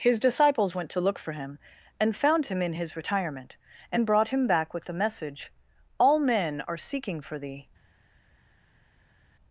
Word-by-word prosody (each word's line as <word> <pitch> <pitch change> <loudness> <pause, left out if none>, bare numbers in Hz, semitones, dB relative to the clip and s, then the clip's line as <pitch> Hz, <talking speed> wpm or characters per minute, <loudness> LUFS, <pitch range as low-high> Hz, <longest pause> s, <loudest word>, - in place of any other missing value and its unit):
His 245 -1 +5
disciples 250 - +4
went 175 -4 -5
to 180 - -2
look 195 +2 0
for 155 - -8
him, 140 -1 -10 0.4
and 215 0 +2
found 300 +3 +2
him 190 -2 -3
in 175 -2 -2
his 165 0 -6
retirement, 160 -6 -4 0.3
and 235 -1 +1
brought 215 +1 +3
him 265 -1 +1
back 160 -1 +1
with 170 -1 -8
the 175 - -8
message, 170 - -2 0.5
"All 300 +2 +7
men 200 - 0
are 170 0 -5
seeking 210 - -3
for 150 +1 -9
thee." 140 -1 -11
185 Hz, 165 wpm, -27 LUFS, 155-235 Hz, 0.5 s, All